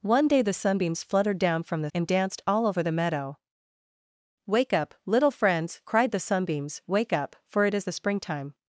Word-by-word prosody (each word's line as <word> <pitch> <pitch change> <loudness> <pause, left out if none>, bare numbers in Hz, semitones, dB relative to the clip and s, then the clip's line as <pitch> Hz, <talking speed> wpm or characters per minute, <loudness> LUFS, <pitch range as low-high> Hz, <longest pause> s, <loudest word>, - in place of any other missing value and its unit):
One 240 +8 +4
day 280 -3 +5
the 205 -5 +1
sunbeams 190 -4 -1
fluttered 200 0 +1
down 170 -3 +1
from 165 -2 -4
the 150 - -5
and 170 -1 -1
danced 190 +1 0
all 215 +4 +2
over 190 -5 +1
the 170 - -1
meadow. 155 -4 -2 1.1
"Wake 245 +6 +1
up, 150 - 0
little 250 +9 +4
friends!" 180 -8 0
cried 230 +3 +3
the 200 - -1
sunbeams, 170 -8 -3
"wake 205 +5 0
up, 140 - -1
for 205 0 +2
it 205 - 0
is 200 - -2
the 180 - -5
springtime!" 160 -7 -4
190 Hz, 190 wpm, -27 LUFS, 165-210 Hz, 1.1 s, day